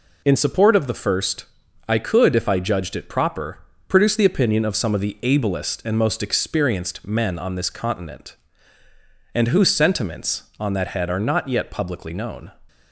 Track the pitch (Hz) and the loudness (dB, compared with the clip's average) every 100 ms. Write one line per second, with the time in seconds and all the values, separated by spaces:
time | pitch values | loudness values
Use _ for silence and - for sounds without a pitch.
0 | _ _ 147 170 135 - 208 208 131 107 | _ _ 2 2 2 4 4 4 0 -4
1 | 107 92 - - - _ _ _ - 113 | -2 0 -2 -8 -14 _ _ _ -2 -2
2 | - 226 220 120 - 95 92 98 92 95 | 2 4 6 4 2 0 0 -2 -2 -8
3 | - - 160 165 78 - - _ _ 190 | -4 -2 -2 -4 -10 -12 -20 _ _ 4
4 | 214 - 196 185 117 110 110 98 113 104 | 4 4 2 4 2 2 0 -2 0 0
5 | 104 - 123 143 117 85 - - 113 110 | -2 -4 0 2 0 -4 -6 -8 -2 0
6 | 110 - 104 - - 160 143 95 90 - | 0 0 -4 -4 -2 0 0 0 -4 -10
7 | 101 110 110 85 92 92 - - 117 - | -4 -2 -2 -4 -4 -4 -6 -6 -6 -6
8 | 82 69 - _ _ _ _ _ - _ | -8 -12 -18 _ _ _ _ _ -20 _
9 | _ _ _ 120 113 170 196 - 160 190 | _ _ _ 0 2 4 2 4 2 2
10 | 98 76 - - _ _ 107 98 90 95 | -4 -4 -8 -8 _ _ -2 -2 -2 -4
11 | 87 92 113 160 139 120 - - 90 90 | -2 -2 0 -2 -2 -4 -2 -6 -6 -6
12 | 82 87 113 67 - _ - _ _ | -6 -6 -6 -10 -14 _ -20 _ _